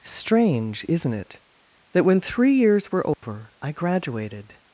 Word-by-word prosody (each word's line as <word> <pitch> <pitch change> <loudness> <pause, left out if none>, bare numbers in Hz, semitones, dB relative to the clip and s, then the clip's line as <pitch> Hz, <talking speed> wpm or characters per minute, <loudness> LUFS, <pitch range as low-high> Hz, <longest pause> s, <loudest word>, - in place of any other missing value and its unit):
Strange, 135 - 0
isn't 165 -6 -1
it, 100 -4 -11 0.5
that 180 0 +3
when 185 0 +5
three 250 +8 +2
years 210 -6 +3
were 185 -1 -1
over, 110 -8 -7
I 145 - -6
graduated? 120 - -5
165 Hz, 140 wpm, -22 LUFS, -, 0.5 s, when